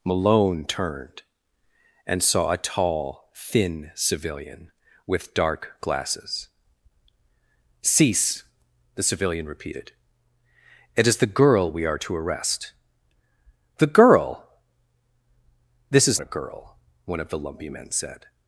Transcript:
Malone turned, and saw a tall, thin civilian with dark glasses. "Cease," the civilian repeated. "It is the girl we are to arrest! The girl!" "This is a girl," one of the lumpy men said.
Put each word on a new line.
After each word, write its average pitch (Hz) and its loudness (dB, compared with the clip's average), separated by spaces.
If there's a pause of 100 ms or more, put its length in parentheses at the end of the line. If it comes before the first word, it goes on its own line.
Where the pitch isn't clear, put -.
Malone 92 2
turned, 71 -8 (840)
and 90 -2
saw 85 0
a 90 0
tall, 78 -4
thin 82 -2
civilian 78 -6 (340)
with - -4
dark 80 -2
glasses. - -6 (1300)
"Cease," - 2 (520)
the 98 -6
civilian 85 -2
repeated. - -14 (1040)
"It 113 4
is 95 2
the 123 2
girl 101 4
we 82 -4
are 76 -2
to - -6
arrest! - -6 (1040)
The 156 4
girl!" 147 6 (1300)
"This 135 6
is 113 0
a - -14
girl," - -10 (300)
one 85 -6
of 78 -10
the 80 -6
lumpy 71 -12
men 65 -16
said. - -8 (200)